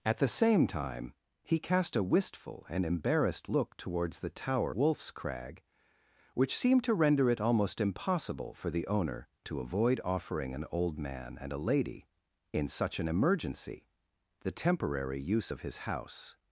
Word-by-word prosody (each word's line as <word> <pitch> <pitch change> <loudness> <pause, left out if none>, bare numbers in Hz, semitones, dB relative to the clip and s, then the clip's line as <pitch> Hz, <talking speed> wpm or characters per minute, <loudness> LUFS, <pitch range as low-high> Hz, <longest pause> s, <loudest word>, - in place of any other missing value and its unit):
At 110 +1 +2
the 140 - +4
same 220 - +5
time 65 -7 -5 0.3
he 165 - +1
cast 180 0 +1
a 110 - +3
wistful 95 - -1
and 90 +3 0
embarrassed 85 -1 +1
look - - 0
towards 85 -1 -3
the - - -4
Tower 130 -1 -1
Wolf's 150 +4 +1
Crag, 60 -2 -8 0.7
which 130 +1 +2
seemed 255 0 +5
to 235 - +4
render 150 - +5
it 120 -3 +2
almost 110 -2 +2
impossible 145 - -1
for 90 - -5
the 85 0 -2
owner 95 -10 -1 0.2
to - - -5
avoid 105 - +1
offering 85 -7 -3
an 75 +3 -5
old 85 -2 -1
man 65 -4 -7
and 70 +1 -7
a - - -4
lady, 75 - 0 0.4
in 75 -1 0
such - - -2
an 80 - -1
emergency, 150 - 0 0.5
the - - -3
temporary 70 - 0
use 100 +9 0
of - - -7
his - - -6
house. - - -6
95 Hz, 165 wpm, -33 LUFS, -, 0.7 s, same